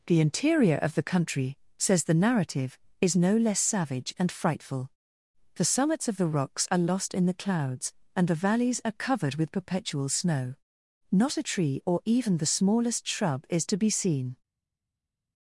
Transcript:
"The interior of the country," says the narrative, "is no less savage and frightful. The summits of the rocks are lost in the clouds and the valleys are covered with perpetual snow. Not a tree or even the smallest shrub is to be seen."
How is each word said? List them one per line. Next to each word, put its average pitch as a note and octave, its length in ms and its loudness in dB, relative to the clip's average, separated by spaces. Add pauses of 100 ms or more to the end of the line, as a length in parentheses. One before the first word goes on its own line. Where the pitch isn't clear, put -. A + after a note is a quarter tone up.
"The E3+ 120 4
interior G3+ 580 4
of - 180 -2
the D#3+ 80 0
country," C#3+ 540 -2 (200)
says - 280 2
the E3 100 2
narrative, E3+ 640 0 (220)
"is F3+ 140 2
no F#3+ 220 4
less A3+ 220 0
savage C#3 580 -4
and F3+ 140 0
frightful. C3+ 580 -4 (680)
The F3 100 0
summits D#4 420 0
of G#3 100 -4
the F3+ 100 0
rocks D3 440 -2
are F3+ 60 2
lost F3+ 360 0
in F3+ 140 2
the F3+ 100 0
clouds D3 560 -4 (220)
and F3+ 120 2
the E3+ 80 2
valleys A3+ 480 0
are A3 100 -2
covered D#3 420 -2
with D#3 180 -2
perpetual E3+ 560 -4
snow. C3+ 460 -2 (560)
Not A3+ 260 2
a D#4 60 -4
tree D3 440 -2
or F3 200 0
even A3 340 2
the D3+ 80 0
smallest A3+ 600 0
shrub D#3 420 -2
is E3+ 180 0
to G#3 100 -2
be G#3+ 140 2
seen." C3 460 -2 (1120)